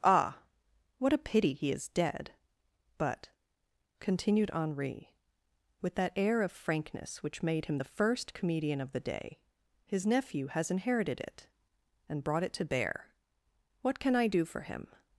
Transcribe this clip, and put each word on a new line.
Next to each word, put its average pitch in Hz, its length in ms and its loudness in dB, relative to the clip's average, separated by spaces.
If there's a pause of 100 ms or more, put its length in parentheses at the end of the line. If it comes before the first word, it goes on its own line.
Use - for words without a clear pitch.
"Ah! - 380 6 (560)
what 269 160 4
a 302 40 4
pity 208 360 2
he 143 180 -2
is 135 160 -4
dead; - 460 -2 (640)
but," - 320 -2 (720)
continued 208 500 2
Henri, 147 680 -4 (640)
with - 140 -2
that 185 220 0
air 214 260 2
of 196 100 0
frankness - 720 -4
which - 220 -6
made 160 220 0
him 147 120 -2
the 139 160 -4
first 220 420 -2
comedian 156 460 -2
of 135 140 -6
the - 80 -4
day, - 400 -8 (460)
"his 190 200 -2
nephew 208 440 0
has 165 200 -2
inherited 190 520 0
it, - 260 -12 (600)
and 147 160 -4
brought 160 180 0
it - 120 -4
to 180 100 -2
bear. - 500 -4 (680)
What 262 180 -2
can 254 160 2
I 240 100 2
do 185 180 2
for - 180 -6
him?" - 260 -10 (300)